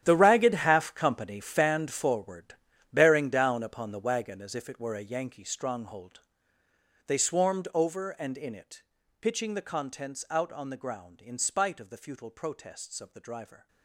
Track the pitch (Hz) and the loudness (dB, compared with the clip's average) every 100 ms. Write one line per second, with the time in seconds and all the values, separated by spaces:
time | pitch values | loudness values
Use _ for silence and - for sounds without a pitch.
0 | - 170 202 233 233 185 160 160 - - | 4 8 8 8 6 4 4 4 4 0
1 | 156 120 101 101 - - 156 156 151 - | 0 0 -8 -10 -4 2 2 2 -4 -2
2 | 143 117 98 87 _ - _ _ _ 135 | 0 0 -4 -16 _ -20 _ _ _ 6
3 | 160 151 139 131 131 120 113 - 110 101 | 8 8 4 2 2 2 -6 -8 -10 -6
4 | 113 123 113 95 101 123 - - 117 104 | -2 -2 -4 -14 -10 -10 -10 -10 -8 -8
5 | 104 123 131 - 95 - 135 123 104 104 | -8 -8 -8 -12 -10 -6 -4 -6 -8 -14
6 | 92 - _ _ _ _ _ _ _ _ | -16 -20 _ _ _ _ _ _ _ _
7 | - 139 - 170 185 190 180 165 165 185 | -4 0 0 2 2 0 -2 0 0 -2
8 | 190 - 143 131 135 104 - - _ _ | -10 -8 -8 -6 -10 -12 -16 -20 _ _
9 | _ _ 220 226 220 202 - 160 139 - | _ _ -4 -2 -6 -8 -6 -6 -6 -10
10 | 139 135 - 160 170 143 135 131 131 107 | -12 -12 -4 -2 -2 -6 -10 -8 -8 -8
11 | 90 87 107 123 - - 196 170 101 117 | -14 -20 -14 -4 -2 0 -2 -4 -16 -16
12 | - 131 113 - 160 - - - - - | -12 -12 -14 -8 -8 -8 -16 -16 -14 -14
13 | 101 - - 117 110 - _ _ | -16 -18 -12 -12 -12 -20 _ _